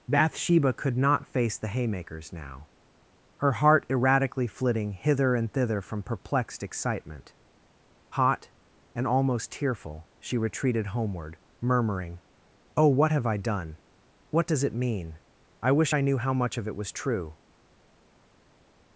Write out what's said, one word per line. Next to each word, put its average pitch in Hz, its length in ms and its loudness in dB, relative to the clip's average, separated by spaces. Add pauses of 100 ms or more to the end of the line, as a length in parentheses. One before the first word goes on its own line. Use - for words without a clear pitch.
Bathsheba 143 640 2
could 127 240 -2
not 139 300 2
face 120 300 -2
the 107 100 -6
haymakers 98 680 -6
now. 71 340 -12 (720)
Her 143 160 2
heart 151 360 4
erratically 131 580 2
flitting 113 460 -2
hither 131 420 2
and 117 160 0
thither 110 300 0
from 104 220 -8
perplexed - 600 -4
excitement, 95 720 -8 (760)
hot, 131 400 0 (440)
and 123 120 -2
almost 127 460 0
tearful, 87 560 -6 (100)
she - 200 -4
retreated 110 500 -2
homeward, 92 500 -4 (220)
murmuring, 107 600 0 (560)
"Oh, 151 120 6
what 147 240 4
have 127 140 2
I 107 100 2
done! 95 420 -4 (520)
What 160 160 2
does 139 180 0
it - 80 0
mean! 98 480 -4 (420)
I 131 100 2
wish 151 220 2
I 143 100 2
knew 139 160 2
how 127 140 0
much 123 240 0
of 107 120 -4
it 78 80 -6
was 98 160 -6
true!" 90 460 -4 (1600)